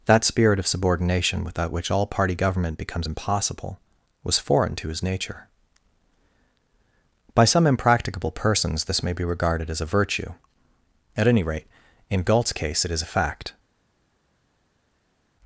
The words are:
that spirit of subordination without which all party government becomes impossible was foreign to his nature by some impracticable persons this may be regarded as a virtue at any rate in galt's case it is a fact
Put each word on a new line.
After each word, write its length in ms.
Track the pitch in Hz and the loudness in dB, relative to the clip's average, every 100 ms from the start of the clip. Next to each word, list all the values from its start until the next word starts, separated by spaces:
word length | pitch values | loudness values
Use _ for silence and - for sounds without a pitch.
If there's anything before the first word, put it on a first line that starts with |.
that 180 | - 113 | 4 4
spirit 360 | - - 110 98 | 4 2 4 2
of 80 | 90 | -2
subordination 760 | 92 92 87 90 90 - 87 | 0 0 2 2 0 -2 -4
without 280 | 85 82 82 | -6 -4 -4
which 200 | 85 - | -4 -2
all 140 | 95 | -2
party 300 | 101 - 95 | 0 0 -2
government 420 | 87 98 90 85 78 | 0 0 0 -4 -6
becomes 300 | 80 - | -8 -6
impossible 760 | 80 80 - 101 - - 92 98 _ _ _ _ | -6 -6 -4 -2 -4 -8 -12 -14 _ _ _ _
was 160 | - - | -4 -4
foreign 360 | - 143 90 85 | 2 2 2 -2
to 120 | 80 | -6
his 140 | 80 | -4
nature 460 | 92 95 - - - _ _ _ _ _ _ _ _ _ _ _ _ _ _ _ _ _ _ | -4 -4 -6 -10 -16 _ _ _ _ _ _ _ _ _ _ _ _ _ _ _ _ _ _
by 100 | - | 4
some 220 | 117 170 160 | 6 6 4
impracticable 640 | 127 120 120 - 92 80 | 4 4 2 0 -6 -6
persons 540 | - 110 101 82 80 | -2 0 0 0 -2
this 180 | - - | -2 -2
may 100 | 90 | -2
be 120 | 87 | -2
regarded 440 | 87 85 85 82 80 | -2 0 0 0 -2
as 120 | 78 | -4
a 40 | |
virtue 480 | 80 101 98 - - - _ _ _ _ _ _ _ - | 0 0 0 -2 -6 -14 _ _ _ _ _ _ _ 0
at 100 | 110 | 4
any 160 | 117 | 4
rate 240 | 80 78 - _ _ _ _ | 2 -6 -10 _ _ _ _
in 140 | 95 | -2
galt's 300 | 90 113 117 | 4 2 2
case 360 | - 76 76 85 | -4 -4 -4 -2
it 60 | |
is 100 | 82 | -4
a 40 | 82 | -2
fact 480 | - 76 - - _ _ _ _ _ _ _ _ _ _ _ _ _ _ _ _ _ _ _ | -2 -2 -4 -14 _ _ _ _ _ _ _ _ _ _ _ _ _ _ _ _ _ _ _